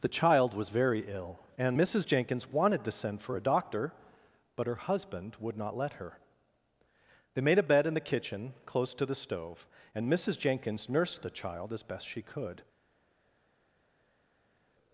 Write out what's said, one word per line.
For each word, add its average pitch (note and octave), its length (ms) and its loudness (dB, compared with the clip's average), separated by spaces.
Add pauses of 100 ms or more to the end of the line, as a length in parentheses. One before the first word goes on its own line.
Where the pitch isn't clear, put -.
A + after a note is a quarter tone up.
The B2+ 80 2
child C3+ 460 6
was G2+ 140 -2
very A2+ 380 2
ill, F#2 320 -8 (200)
and B2+ 200 2
Missus F#3 280 2
Jenkins B2 420 0
wanted D#3+ 380 2
to A2 80 -2
send G#2 280 -4
for B2+ 160 -6
a F2+ 60 -6
doctor, C3+ 500 0 (640)
but A#2+ 140 -2
her A#2+ 80 -4
husband G#2+ 640 -6
would G#2+ 160 -6
not G#2 200 -6
let C#3+ 180 -4
her. - 260 -12 (1120)
They C3 60 -2
made D#3 180 6
a F#3+ 60 4
bed D3 200 6
in D#3 100 0
the D#3 60 0
kitchen, A#2+ 540 -4 (100)
close B2 300 -2
to C#3 120 0
the C3 100 2
stove, E2+ 500 -8 (280)
and A2+ 140 -2
Missus F3 280 2
Jenkins B2 520 -2
nursed D#3 340 0
the - 80 -6
child F#2 420 -8
as A2 100 -8
best - 240 -10
she - 160 -8
could. G2 400 -10 (2250)